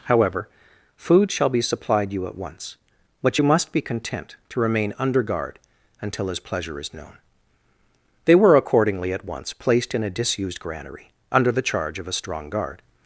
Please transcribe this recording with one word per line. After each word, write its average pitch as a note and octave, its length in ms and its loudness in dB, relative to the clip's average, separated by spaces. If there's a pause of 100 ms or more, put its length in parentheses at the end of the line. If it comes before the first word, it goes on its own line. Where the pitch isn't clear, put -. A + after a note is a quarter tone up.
However, G2+ 440 2 (460)
food F#3+ 360 4
shall C#3 180 0
be B2 120 2
supplied G#2 520 -2
you F#2 140 -4
at - 100 -10
once, E2 380 -12 (460)
but - 180 2
you D3 60 2
must D3 280 2
be D#3+ 100 0
content - 540 -8 (140)
to - 100 -4
remain A2 380 0
under C3 260 0
guard D#2+ 360 -4 (420)
until G2+ 280 -4
his F2+ 100 -6
pleasure E2 400 -6
is - 140 -10
known." D2+ 240 -16 (1040)
They E3 120 8
were F#3 200 8
accordingly G#2 560 2
at F#2+ 140 -6
once D2 260 -10
placed - 420 0
in A2+ 100 -2
a G#2 60 -4
disused G2 500 -4
granary, D2 520 -12 (200)
under B2 200 4
the B2 120 -2
charge D#2+ 340 -4
of F2 100 -10
a F#2 60 -8
strong D#2 380 -8
guard. E2 320 -6 (220)